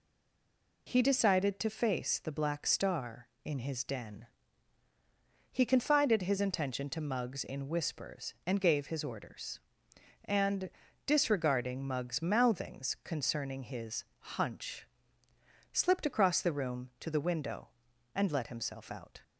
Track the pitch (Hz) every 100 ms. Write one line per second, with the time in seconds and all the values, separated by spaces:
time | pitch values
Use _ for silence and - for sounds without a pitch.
0 | _ _ _ _ _ _ _ _ - 247
1 | 254 262 214 185 196 196 220 - 226 143
2 | - - - 147 151 147 - - 196 165
3 | 123 113 - _ 151 143 127 123 - 131
4 | 110 107 117 _ _ _ _ _ _ _
5 | _ _ _ _ _ - 247 254 - 294
6 | 294 220 180 196 196 - 139 127 143 165
7 | 151 131 123 135 - 139 139 170 - -
8 | 65 - - - - 196 180 147 143 160
9 | 147 110 - - - - _ _ _ -
10 | - _ - 202 196 196 185 - - _
11 | - 285 - 196 151 131 123 127 139 127
12 | 123 - 170 214 247 202 87 - - -
13 | - 156 - 151 139 135 113 123 113 -
14 | - _ - - 147 117 - - - _
15 | _ _ _ _ _ - _ - - 370
16 | 285 - 185 - 175 143 127 123 127 _
17 | - 147 160 165 123 87 - _ _ _
18 | _ - 202 147 117 117 - 110 - 104
19 | 85 - _